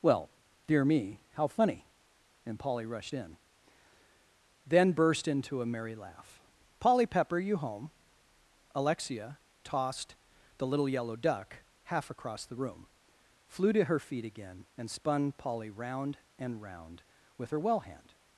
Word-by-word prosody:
"Well, - - +5 0.3
dear 150 -2 +5
me, 135 -9 +3
how 150 - +2
funny!" 220 +6 +2 0.6
and 115 -2 -8
Polly 120 -4 -3
rushed 115 -4 -6
in; - - -7 1.3
then 180 +5 +7
burst 160 0 +4
into 140 -3 -1
a 120 - -2
merry 115 -1 -5
laugh. 105 - -17 0.4
"Polly 245 +1 +7
Pepper 175 -4 +2
you 205 +3 +1
home!" 130 - -7 0.9
Alexia 140 -3 -1 0.2
tossed 130 0 -3 0.4
"The 130 - -1
Little 145 0 +2
Yellow 120 -4 -2
Duck" 115 - -1 0.2
half - - -3
across - - -8
the 120 - -12
room, 125 -9 -6 0.6
flew 200 +4 +3
to 210 -4 +5
her 160 -3 +3
feet 130 -4 -7
again, 100 -3 -13
and 120 -2 -8
spun 145 0 0
Polly 115 -4 -6
round 130 +6 -5 0.2
and 120 -4 -6
round 85 -3 -15 0.3
with 120 +1 -8
her 150 - 0
well 225 +6 +3
hand. - - -19
135 Hz, 145 wpm, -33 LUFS, 115-155 Hz, 1.3 s, then